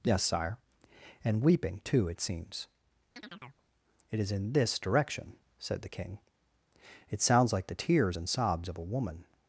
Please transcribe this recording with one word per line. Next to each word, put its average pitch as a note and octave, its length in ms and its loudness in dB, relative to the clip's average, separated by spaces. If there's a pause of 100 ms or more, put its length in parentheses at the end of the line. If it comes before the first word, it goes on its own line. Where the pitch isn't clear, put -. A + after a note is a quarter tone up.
"Yes, G#2 200 4
sire, E2+ 340 0 (640)
and A2 200 2
weeping, A2+ 400 4
too, A2+ 240 2
it F2 120 -4
seems." - 480 -8 (1400)
"It A2 80 -2
is G2+ 120 -2
in G2+ 220 -2
this C3 260 2
direction," - 580 -2 (220)
said F#2+ 240 -6
the - 120 -12
king. F#2+ 220 -8 (920)
"It G#2 100 -4
sounds A#2+ 320 6
like F#2+ 140 -2
the F#2 80 -8
tears A2 420 2
and E2+ 140 -6
sobs F2+ 400 -2
of E2+ 100 -8
a E2+ 120 -8
woman." F#2 340 -4 (240)